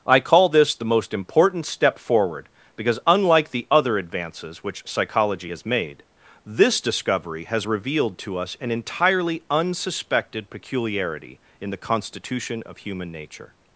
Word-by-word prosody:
I 130 0 +7
call 175 +7 +6
this 150 -2 +5
the 115 - -9
most 115 -3 0
important 160 - +2
step - - +1
forward - - 0 0.3
because, 115 +1 -1
unlike 170 -3 +5
the 125 -2 -5
other 125 -9 +4
advances 85 -2 -9
which - - -9
psychology 100 -5 -1
has 85 +4 -11
made, 95 - -3 0.4
this 105 - +4
discovery 80 -1 -2
has 110 -2 -3
revealed 110 - -2
to 95 -4 -8
us 90 0 -6
an 120 -3 -5
entirely 170 +8 0
unsuspected 155 - -2
peculiarity 110 -7 -5 0.2
in 100 - -8
the 100 - -7
constitution 115 +2 -5
of - - -18
human 90 -4 -9
nature. 75 -2 -15
115 Hz, 145 wpm, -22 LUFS, 95-155 Hz, 0.4 s, I